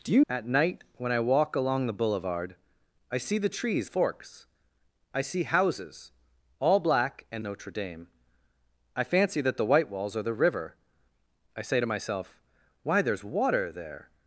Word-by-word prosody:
Do - - -2
you 270 +5 +9
at 120 -2 -4
night, 145 +8 +2
when 125 -1 -2
I 120 - +3
walk 135 +6 +3
along 130 0 +1
the 115 - -1
boulevard, 95 -5 -2 0.6
I 125 - +1
see 205 - -1
the 205 -1 +1
trees 200 - -2
forks, - - -3 0.7
I 135 - 0
see 175 +6 -2
houses, 170 - 0 0.5
all 195 - +6
black 140 -8 +1
and 110 -1 -6
Notre 100 -1 -9
Dame, 85 -4 -7 0.9
I - - +1
fancy 185 -4 +3
that 130 -1 0
the - - +1
white 150 0 +5
walls 100 +2 -5
are 110 - -1
the 115 +2 -2
river, - - +1 0.8
I - - -6
say 125 - +2
to 120 - 0
myself: 100 -3 -4 0.4
'Why, - - +4
there's - - -2
water - - +1
there! - - -12
125 Hz, 170 wpm, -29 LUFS, 105-155 Hz, 0.9 s, you